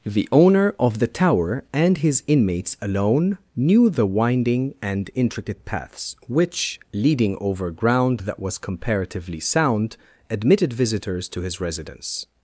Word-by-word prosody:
The 105 -1 -1
owner 195 +7 +6
of 120 -3 +2
the 120 - +1
tower 120 - +1
and 170 +6 +3
his 150 -4 +2
inmates 100 -11 +1
alone 110 - +1 0.2
knew 200 - +5
the 120 - +1
winding 120 +5 +1
and 100 -2 -4
intricate 125 -3 -3
paths, - - -8
which, 175 +7 -1
leading 110 -2 +1
over 95 -3 -3
ground 120 +7 +1
that 105 +2 -7
was 95 -1 -4
comparatively 90 -3 -5
sound, 115 - +1 0.3
admitted 130 - +3
visitors 105 -7 -2
to 90 - -8
his 90 +1 -6
residence. 85 -3 -6
115 Hz, 135 wpm, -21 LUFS, 95-145 Hz, 0.3 s, owner